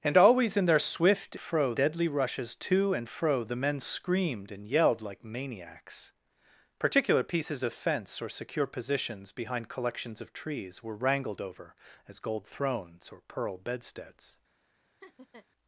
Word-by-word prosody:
And 145 +3 +4
always 220 +2 +8
in 195 - +4
their 160 -3 +6
swift 190 +6 +4
fro 145 -8 0
deadly 155 +6 +2
rushes 130 -4 -2
to 195 +1 +2
and 120 -7 -4
fro 140 -6 0
the 120 +2 -5
men 140 +2 -1
screamed 160 - +2
and 105 0 -12
yelled 125 -3 +4
like 105 +2 -10
maniacs. 110 - -10 0.6
Particular - - +4
pieces 155 -5 -2
of 120 - -1
fence - - -2
or - - -5
secure 145 -2 -2
positions 120 -7 -3
behind 120 -1 -5
collections 120 -3 -5
of - - -12
trees 115 -10 -7
were 110 -1 -7
wrangled 130 -2 0
over, 95 -2 -11 0.3
as - - -11
gold 110 -2 -5
thrones 110 -12 -5
or - - -18
pearl 95 - -5
bedsteads. 120 +5 -8
130 Hz, 145 wpm, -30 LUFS, 110-155 Hz, 0.6 s, always